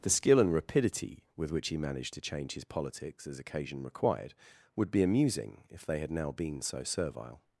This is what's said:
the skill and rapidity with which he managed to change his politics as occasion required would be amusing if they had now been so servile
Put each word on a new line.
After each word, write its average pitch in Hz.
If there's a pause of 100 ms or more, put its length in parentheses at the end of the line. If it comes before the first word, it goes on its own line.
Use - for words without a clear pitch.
the 101
skill 135
and 95
rapidity - (100)
with 78
which 80
he 80
managed 69
to 73
change 71
his -
politics -
as 69
occasion 69
required 65 (420)
would 101
be 98
amusing 92
if -
they 78
had 78
now 80
been 76
so 65
servile 62 (180)